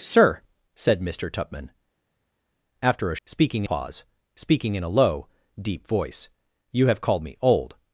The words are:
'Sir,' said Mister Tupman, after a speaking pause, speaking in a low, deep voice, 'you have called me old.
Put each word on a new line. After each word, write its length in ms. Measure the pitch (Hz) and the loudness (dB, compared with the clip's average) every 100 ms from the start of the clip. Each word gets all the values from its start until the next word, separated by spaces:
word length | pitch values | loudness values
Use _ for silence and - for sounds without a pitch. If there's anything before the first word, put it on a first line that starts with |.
'Sir,' 380 | - 233 160 - _ _ _ | 4 6 6 2 _ _ _
said 260 | - - 95 | 0 2 2
Mister 300 | 87 - 85 | -2 -6 -6
Tupman, 400 | - - 71 69 _ _ _ _ _ _ _ _ _ _ _ | -6 -6 -10 -14 _ _ _ _ _ _ _ _ _ _ _
after 300 | 127 - 92 | -2 0 -4
a 100 | 80 | -4
speaking 400 | - - 151 113 | -8 0 0 0
pause, 420 | 101 73 64 - _ _ _ | -4 -4 -4 -8 _ _ _
speaking 400 | - - 151 113 | -12 0 0 0
in 80 | 101 | -4
a 80 | 85 | 0
low, 380 | 107 117 73 - _ _ - | 2 2 0 -10 _ _ -10
deep 240 | 104 90 - | -8 -8 -2
voice, 440 | 107 69 - - _ _ _ _ | -2 -2 -6 -8 _ _ _ _
'you 160 | 120 131 | 2 2
have 120 | 107 | 2
called 220 | - 92 | 0 -2
me 160 | 78 - | -4 -2
old. 340 | 127 95 62 - _ | 2 2 0 -16 _